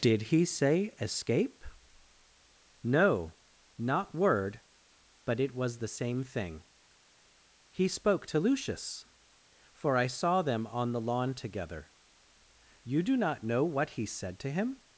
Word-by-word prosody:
"Did 110 -3 +5
he 160 +9 +5
say 170 +4 +2
escape?" - - 0 1.2
"No; 125 - +4 0.4
not 140 - -1
word, 110 - +2 0.7
but 120 0 0
it 135 -1 +1
was 125 -2 -3
the 110 -2 -5
same 125 +3 -3
thing. 90 - -6 1.1
He 185 - +1
spoke 190 0 +1
to 155 - +1
Lucius, 270 - -1 0.7
for 140 -5 +1
I 125 0 +4
saw 170 +9 +2
them 115 -8 -1
on 120 +1 -2
the 120 - -2
lawn 125 +3 -1
together." 95 - -9 0.9
"You 145 +8 +1
do 265 +7 +3
not 155 - 0
know 120 +5 +2
what 150 -2 0
he 115 - -4
said 95 -2 -7
to 135 - -5
him?" 230 - -2
130 Hz, 135 wpm, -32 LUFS, 115-170 Hz, 1.2 s, Did